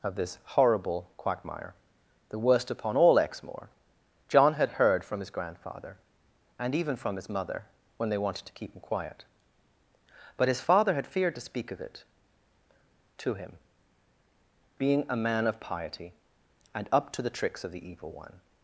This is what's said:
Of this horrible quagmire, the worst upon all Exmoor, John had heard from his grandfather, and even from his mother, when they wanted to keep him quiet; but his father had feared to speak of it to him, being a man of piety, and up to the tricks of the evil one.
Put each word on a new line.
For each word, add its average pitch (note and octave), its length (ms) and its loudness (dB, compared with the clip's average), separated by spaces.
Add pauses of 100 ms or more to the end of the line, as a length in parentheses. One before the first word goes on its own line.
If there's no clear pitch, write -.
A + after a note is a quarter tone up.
Of F#2+ 120 -4
this F#2 280 -4
horrible G2 720 2
quagmire, F2 600 -6 (540)
the A2 100 -6
worst A#2+ 300 4
upon A2+ 260 -4
all D3 240 8
Exmoor, - 500 -6 (600)
John D3 240 8
had C#3+ 200 0
heard G2+ 300 4
from G2+ 160 -8
his F#2+ 100 -8
grandfather, - 680 -10 (600)
and B2+ 160 -2
even D3+ 220 -2
from G2+ 220 -4
his F#2 100 -10
mother, F#2+ 380 -4 (320)
when A2+ 100 -2
they G#2 100 0
wanted G2+ 280 -4
to - 80 -18
keep - 200 -12
him G2 60 -18
quiet; - 460 -6 (1120)
but B2+ 100 4
his B2 140 0
father G3 320 4
had C#3 120 -2
feared F#3 300 -2
to B2 60 -10
speak - 280 -8
of F2+ 120 -8
it - 240 -14 (1120)
to A#2+ 160 -4
him, F#2+ 240 -12 (1200)
being C#3 320 2
a B2 80 -2
man A2+ 280 0
of A2 140 -2
piety, E2+ 540 -8 (600)
and G#2 200 -8
up C#3+ 180 2
to - 100 -6
the B2 80 -2
tricks - 360 -4
of F2 60 -8
the F2 140 -12
evil F2 240 -12
one. D#2+ 300 -16 (240)